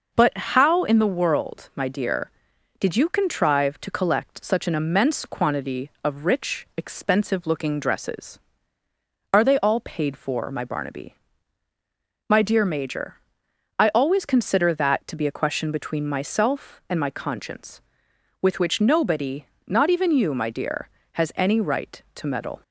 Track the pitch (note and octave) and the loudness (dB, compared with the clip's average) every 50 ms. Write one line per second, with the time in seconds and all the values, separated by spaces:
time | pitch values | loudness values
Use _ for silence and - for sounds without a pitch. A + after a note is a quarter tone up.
0 | _ _ _ - A#3+ - - - - - - B3+ C#4 D#4 E4+ F#4 - - A3+ A3 | _ _ _ 4 4 4 2 -4 -10 0 4 4 4 6 4 2 2 4 4 4
1 | G#3+ G#3 F#3 F3 F3+ E3+ D#3 C3+ G2+ - - - - - _ C#3+ C3+ C3+ C3+ C#3 | 4 2 0 0 2 2 2 2 0 -4 -10 -14 -18 -14 _ -6 -4 -4 -4 -4
2 | B2 G2+ C2+ B1 - - _ _ _ _ _ _ _ _ _ _ - F#3 E3 G#3+ | -2 -2 -2 -2 -4 -8 _ _ _ _ _ _ _ _ _ _ -2 0 2 2
3 | D4+ F4 - G4+ G4+ F4 - - F3+ D#3 C#3+ C#3+ C#3+ C#3 D3 - - - - - | 0 2 2 0 0 -2 0 2 2 4 4 4 2 0 -2 -6 -12 -10 -4 -2
4 | F#3+ F3 D3 B2 - _ _ - - - G3 F3 - F3 E3 D#3 D#3 D#3+ E3+ F#3+ | 0 0 0 -2 -2 _ _ -18 -2 -2 -2 0 0 0 -2 0 0 0 2 2
5 | A#3 D4+ D#4 - - - - - F3 D3+ C#3+ C#3+ B2+ C3+ C3 B2+ C3+ - _ _ | 2 2 0 -2 -8 -12 -2 0 0 0 0 0 -4 -4 -6 -6 -6 -8 _ _
6 | - D3+ C#3 C#3+ D3 E3+ A#3+ - - - - - - _ _ - - - - - | -4 -4 -4 0 0 0 0 0 -2 -8 -8 -8 -12 _ _ -10 -10 -10 -16 -8
7 | - - F3+ G#3 G#3 - G3 F3+ - D#3+ D#3+ - - D3+ D3 D3 C3+ C3 G#2 - | -2 0 2 2 2 0 -4 -4 0 -2 -2 -2 -2 -4 -4 -2 -2 -2 -2 -2
8 | - - - - - - - - _ _ _ _ _ _ _ _ _ _ _ _ | -4 -8 -8 -8 -12 -18 -20 -20 _ _ _ _ _ _ _ _ _ _ _ _
9 | _ _ _ _ _ _ - G#3 A3+ B3+ C#4 - - G#3+ A3 A#3+ _ - - - | _ _ _ _ _ _ 2 4 4 4 2 4 2 2 0 0 _ -6 -6 -4
10 | D3+ C#3+ C#3 - - - B2+ A#2+ - - C3+ B2 B2 - - - C2+ - - - | -4 -4 -4 -6 -8 -4 -4 -4 -4 -4 -6 -8 -8 -6 -6 -8 -8 -8 -10 -12
11 | - - _ _ _ _ _ _ _ _ _ _ _ _ _ _ _ _ _ _ | -14 -14 _ _ _ _ _ _ _ _ _ _ _ _ _ _ _ _ _ _
12 | _ _ _ _ _ _ G#3+ A3 G#3+ G3+ A3+ A3+ G#3 F#3 D#3+ C#3+ C3+ B2+ - - | _ _ _ _ _ _ 2 2 4 2 2 2 2 0 -2 -4 -6 -6 -6 -8
13 | - - - _ _ _ _ _ _ _ _ _ _ _ _ - G#3 A3 - A3+ | -8 -10 -12 _ _ _ _ _ _ _ _ _ _ _ _ 2 2 4 4 4
14 | C4+ D#4+ F#4 G4 - - - B3 - - - F#3 F3 E3+ D#3+ - D3 C#3 C#3 - | 4 4 2 0 2 2 2 2 2 2 0 2 2 2 2 2 2 2 2 0
15 | _ - - D#3 D3+ C#3+ - - - D3+ - - - D#3 D3+ D3+ - - - D3+ | _ -8 -4 -2 -2 -4 0 -2 -2 -2 -2 -2 -4 -2 -4 -4 -4 -4 -4 -4
16 | D3 D3 C#3+ C3+ C#3 - - - G#3 B3 C#4+ C#4 - - - - _ _ F#3 E3 | -2 -2 -2 -4 -4 -2 0 2 2 2 0 -2 -8 -20 -20 -20 _ _ -2 0
17 | D3 C#3 - - - D#3 B2+ G#2+ - - - - - - - - _ _ _ _ | 0 -2 -4 -4 -6 -4 -4 -4 -6 -10 -12 -12 -14 -20 -20 -20 _ _ _ _
18 | _ _ _ _ _ _ _ _ - F#3+ - - F3+ E3+ - - G#3 A3+ D4+ E4+ | _ _ _ _ _ _ _ _ 0 0 2 2 -2 -2 2 2 2 4 4 2
19 | D#4 F#3 D#3+ C#3+ C#3+ C3 C3+ D3 - _ _ _ _ - F3+ A3 C#4 F4 F4+ E4 | 2 0 -2 -2 -2 -6 -6 -8 -12 _ _ _ _ -2 0 2 4 2 2 2
20 | F#4 F4 D#4 C4+ G#3+ D#3 C3+ B2 A2+ A#2 A#2 C3+ G#2+ - - - - _ _ _ | 2 2 2 2 2 2 0 0 -2 -2 -2 -4 -4 -4 -4 -6 -8 _ _ _
21 | _ _ _ - E3 D#3+ - - F#3 F#3+ A3 A3+ G3+ D#3 C3+ - - _ - - | _ _ _ -2 -2 -2 0 -2 0 2 2 2 0 0 -2 -4 -4 _ -16 -20
22 | _ _ _ - - D3 C3 A#2 - D#2+ G#1+ - _ _ | _ _ _ -8 -4 -4 -4 -4 -4 -6 -10 -10 _ _